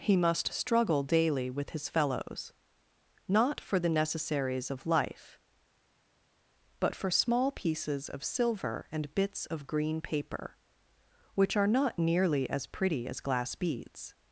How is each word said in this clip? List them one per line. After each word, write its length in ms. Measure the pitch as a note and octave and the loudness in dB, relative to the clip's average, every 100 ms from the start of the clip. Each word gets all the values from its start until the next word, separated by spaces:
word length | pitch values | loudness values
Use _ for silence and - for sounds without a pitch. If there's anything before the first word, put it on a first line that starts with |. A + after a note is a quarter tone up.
He 160 | - F#3 | 4 4
must 340 | E3+ E3+ - | 4 2 -4
struggle 520 | - - A#3 G#3+ D3 | -6 2 2 4 2
daily 480 | C#3 E3 E3 C#3 B2+ | 4 4 4 2 -2
with 180 | C3 C#3 | -4 -4
his 180 | D3 - | -6 -2
fellows, 640 | E3 C#3+ B2+ - - - _ _ _ _ _ _ _ - | 0 2 0 -4 -10 -12 _ _ _ _ _ _ _ 0
not 340 | G3+ B3+ C#4+ | 2 2 -2
for 180 | - F#3+ | -2 0
the 80 | E3 | 2
necessaries 840 | D#3 D#3 D#3+ - D3 C3 C3 B2+ | 2 2 -2 -2 -2 0 -2 -4
of 160 | C3 D#3+ | -6 2
life, 520 | D#3+ - - - - _ _ _ _ _ _ _ _ _ _ _ _ _ _ | 2 0 -6 -18 -20 _ _ _ _ _ _ _ _ _ _ _ _ _ _
but 160 | F3 - | -2 0
for 140 | F#3+ | -2
small 420 | - - A#3+ C4+ | 0 2 2 0
pieces 560 | - E3 D#3+ - C#3+ - | 0 -2 -2 -2 -4 -4
of 160 | C#3+ | -8
silver 640 | - - A#3+ G#3+ A#2+ A#2 - | -6 0 0 0 -4 -6 -6
and 240 | D#3 D3 | -6 -2
bits 320 | - G3 - - | -2 -2 -4 -8
of 200 | D#3+ C#3+ | -8 -4
green 320 | D#3 D3+ D#3 | -2 0 -2
paper, 560 | - D3 - - - _ _ _ _ _ _ _ _ | -2 -4 -4 -10 -10 _ _ _ _ _ _ _ _
which 240 | - G3 G#3+ | 2 2 4
are 100 | G3+ | 2
not 320 | A#3+ C#4 - | 2 2 2
nearly 500 | E3 E3+ F#3 D3 C3 | 2 4 4 2 0
as 160 | C#3 - | -2 -4
pretty 400 | - F#3+ D3 A#2 | -2 -2 0 -4
as 140 | - | -6
glass 340 | - B2+ B2 | -2 -2 -2
beads. 600 | - F3+ A#2 - - - _ _ | -4 -4 -4 -8 -16 -18 _ _